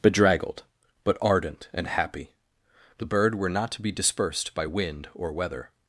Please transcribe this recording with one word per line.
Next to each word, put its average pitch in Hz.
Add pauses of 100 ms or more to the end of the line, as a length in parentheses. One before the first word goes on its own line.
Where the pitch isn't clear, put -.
Bedraggled, 95 (400)
but -
ardent 92
and 85
happy, 78 (680)
the -
bird 107
were 98
not 101
to -
be 104
dispersed -
by 80
wind 80
or 87
weather. 80 (160)